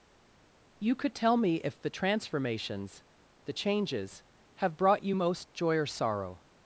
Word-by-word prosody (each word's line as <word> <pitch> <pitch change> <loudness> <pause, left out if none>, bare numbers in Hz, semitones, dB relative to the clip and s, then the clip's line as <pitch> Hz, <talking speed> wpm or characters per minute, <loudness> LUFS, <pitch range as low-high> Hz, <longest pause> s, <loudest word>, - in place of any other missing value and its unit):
You 230 +5 +2
could 285 +1 -3
tell 230 +1 +5
me 175 -8 +3
if - - -5
the 150 - -3
transformations, 120 - -2 0.4
the - - -6
changes, 200 - -2 0.3
have 185 -5 0
brought 195 +3 +5
you 195 0 0
most 180 -2 -1
joy 165 -2 +1
or 155 -1 +2
sorrow. 100 -8 -3
170 Hz, 145 wpm, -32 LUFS, -, 0.4 s, tell